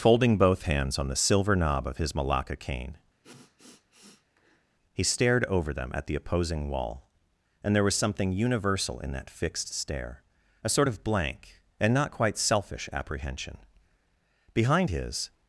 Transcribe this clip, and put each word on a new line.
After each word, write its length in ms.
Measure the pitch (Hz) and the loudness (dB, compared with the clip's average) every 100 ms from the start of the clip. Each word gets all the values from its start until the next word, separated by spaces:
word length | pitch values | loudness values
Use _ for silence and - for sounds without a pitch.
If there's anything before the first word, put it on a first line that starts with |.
Folding 380 | 113 117 123 104 | 8 6 6 6
both 240 | 95 92 | 4 4
hands 340 | - 71 69 71 | 0 0 0 -2
on 120 | 67 | -2
the 60 | |
silver 400 | 67 - 101 101 | 0 2 4 4
knob 300 | 95 80 69 | 2 2 0
of 120 | 64 65 | -4 -4
his 180 | 78 | -4
Malacca 400 | - 67 67 - | -2 -2 -2 -2
cane, 420 | 73 - 65 64 69 _ _ - - - _ - - _ _ 202 - _ _ _ _ _ _ _ | -10 -8 -8 -10 -14 _ _ -20 -20 -20 _ -20 -20 _ _ -20 -20 _ _ _ _ _ _ _
he 100 | - | -2
stared 420 | 92 - 123 123 117 | -2 2 4 4 2
over 260 | 95 76 | 0 0
them 180 | 67 64 | -4 -4
at 140 | 71 - | -6 -4
the 80 | |
opposing 540 | 73 - 87 85 78 71 | -6 -2 -2 0 -4 -4
wall; 400 | 69 57 58 _ _ _ _ _ _ | -4 -6 -10 _ _ _ _ _ _
and 100 | 104 | 2
there 80 | 104 | 4
was 140 | 101 - | 4 2
something 340 | 110 101 95 | -2 -2 -2
universal 680 | 92 123 123 98 98 - 62 | 0 0 0 0 -2 -4 -6
in 100 | 69 | -6
that 180 | 65 - | -8 -10
fixed 480 | - 80 - - - | -6 -6 -4 -8 -8
stare, 460 | - 71 60 - _ _ _ _ | -6 -6 -8 -12 _ _ _ _
a 40 | 107 | -2
sort 200 | - 143 | 2 0
of 160 | 107 | 0
blank 580 | 107 107 73 - - - _ _ | -2 0 -2 -6 -18 -20 _ _
and 140 | 107 | 2
not 160 | 131 147 | 2 0
quite 300 | - 110 - | 0 0 0
selfish 500 | - 107 - 64 - | 2 0 0 -10 -8
apprehension. 680 | 71 - 69 67 64 - - - _ _ _ _ _ _ _ _ - | -8 -6 -6 -6 -8 -12 -14 -20 _ _ _ _ _ _ _ _ 0
Behind 340 | 117 165 147 | 2 2 2
his 440 | 76 62 - - _ | -2 -4 -8 -10 _